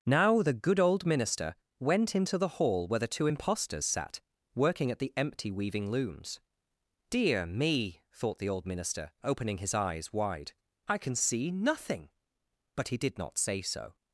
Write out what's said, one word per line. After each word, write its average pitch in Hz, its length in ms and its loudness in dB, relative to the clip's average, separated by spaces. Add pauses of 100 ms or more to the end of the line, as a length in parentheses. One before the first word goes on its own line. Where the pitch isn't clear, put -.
Now 196 360 6
the 147 120 4
good 180 260 2
old 185 260 4
minister 117 500 0 (240)
went 190 360 2
into 190 240 2
the 180 200 -2
hall 92 280 2
where 110 120 2
the 113 80 0
two 151 200 0
impostors 151 600 -2
sat - 380 -4 (340)
working 139 360 2
at 113 80 -4
the 135 180 -4
empty 135 340 -2
weaving 101 400 -4
looms. 117 480 -4 (720)
'Dear 143 380 2
me!' 113 560 0 (100)
thought - 260 -4
the 98 100 -2
old 95 180 -2
minister, 87 460 -6 (100)
opening 117 360 -2
his 95 160 -4
eyes 90 380 -2
wide, 98 400 -4 (340)
'I 208 120 -2
can 127 160 -4
see 123 360 0
nothing!' 190 600 -2 (640)
But 131 140 -4
he 127 80 -2
did 131 220 -2
not 87 200 -6
say 98 240 -2
so. - 320 -8 (200)